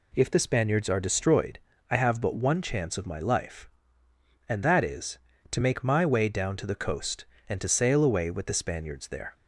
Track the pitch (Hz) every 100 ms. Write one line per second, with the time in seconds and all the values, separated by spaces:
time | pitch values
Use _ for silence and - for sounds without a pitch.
0 | _ - 131 180 - 123 110 107 104 95
1 | 92 - 160 139 64 - _ _ _ 120
2 | 123 117 117 - 127 175 170 107 85 -
3 | 92 80 110 123 - - - _ _ _
4 | _ _ _ _ - 107 135 175 85 78
5 | - - _ _ - - 127 127 127 147
6 | 175 120 107 104 95 95 101 - - 73
7 | - - - - - 98 92 - 123 143
8 | 151 98 85 90 - 87 - 85 80 69
9 | - 69 - _